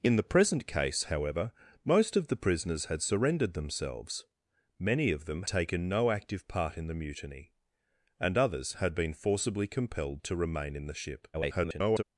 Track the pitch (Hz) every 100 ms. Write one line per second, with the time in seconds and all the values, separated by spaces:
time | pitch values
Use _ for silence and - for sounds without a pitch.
0 | 120 113 - 175 208 151 - - 69 -
1 | - 76 73 80 110 _ - - - 190
2 | 220 202 165 - 98 85 87 78 - 80
3 | - 101 131 165 107 85 73 - 71 60
4 | 53 - - _ _ _ _ _ 92 131
5 | 139 73 80 78 - 95 85 87 90 101
6 | 120 104 - 98 - 98 78 82 80 82
7 | 76 71 71 67 - _ _ _ _ _
8 | _ _ 90 95 131 71 65 - 92 82
9 | 82 78 104 101 - 101 101 - 120 -
10 | 71 71 - 85 85 80 73 71 73 71
11 | - 71 - 80 78 - 85 - 110 110
12 | -